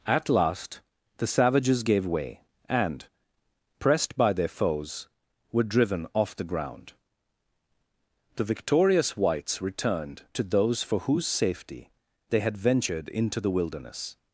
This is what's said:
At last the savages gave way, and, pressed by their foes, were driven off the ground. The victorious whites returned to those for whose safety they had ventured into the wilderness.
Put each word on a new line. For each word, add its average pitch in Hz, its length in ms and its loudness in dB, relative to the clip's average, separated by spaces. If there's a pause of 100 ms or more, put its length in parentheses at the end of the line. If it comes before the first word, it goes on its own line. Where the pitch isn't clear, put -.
At 127 220 0
last 90 520 2 (360)
the 117 100 -2
savages 127 560 4
gave 101 240 2
way, 76 360 -4 (240)
and, 104 400 -2 (720)
pressed - 380 2
by 113 160 4
their 87 160 0
foes, 76 600 -4 (440)
were 117 120 2
driven 101 500 0
off 107 220 0
the - 80 -6
ground. 76 500 -6 (1400)
The 113 80 -2
victorious 160 720 2
whites 82 440 -2
returned 87 600 -4 (120)
to - 80 -4
those 104 400 2
for 101 180 -2
whose 160 260 0
safety - 640 -4 (400)
they 110 100 2
had 107 160 -2
ventured 98 540 0
into 110 300 -2
the 98 100 0
wilderness. 80 680 -4 (180)